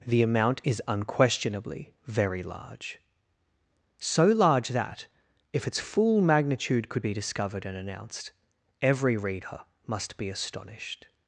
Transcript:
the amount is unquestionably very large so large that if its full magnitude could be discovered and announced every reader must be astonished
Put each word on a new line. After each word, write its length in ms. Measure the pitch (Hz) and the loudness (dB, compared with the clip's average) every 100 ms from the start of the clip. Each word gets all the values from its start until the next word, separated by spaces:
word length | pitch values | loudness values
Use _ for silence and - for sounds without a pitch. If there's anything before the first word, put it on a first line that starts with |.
the 180 | 123 117 | 2 4
amount 380 | 113 113 113 131 | 4 4 2 2
is 180 | 131 110 - | -2 -2 -2
unquestionably 1040 | 104 104 - 127 - 117 101 - - - _ | -2 -2 4 4 4 -4 -4 -8 -10 -12 _
very 360 | - 110 98 92 | -4 0 0 -2
large 580 | 90 87 - 117 - - _ _ _ _ _ _ _ _ _ _ | -8 -12 -14 -14 -14 -16 _ _ _ _ _ _ _ _ _ _
so 260 | - - | -2 4
large 440 | 175 220 180 135 120 | 4 6 6 4 2
that 380 | 123 - - - _ _ _ _ | -2 -4 -10 -18 _ _ _ _
if 140 | 135 - | -4 -2
its 120 | - | -6
full 420 | - - 226 220 | -2 2 4 4
magnitude 680 | 175 151 143 135 - 123 110 | 6 4 4 -2 2 0 2
could 140 | 120 | -4
be 120 | 110 | -2
discovered 520 | 104 - - 101 101 | -4 -6 -4 -4 -6
and 100 | 95 | -8
announced 560 | 95 95 98 110 - - _ _ _ _ _ | -8 -10 -10 -12 -14 -14 _ _ _ _ _
every 360 | 131 135 135 110 | 2 4 2 0
reader 420 | 98 92 - - - _ | -2 -6 -10 -16 -18 _
must 320 | - 107 - - | -8 -6 -6 -8
be 120 | 101 | -8
astonished 800 | 95 - - - 110 - - - _ | -6 -10 -10 -14 -14 -14 -14 -16 _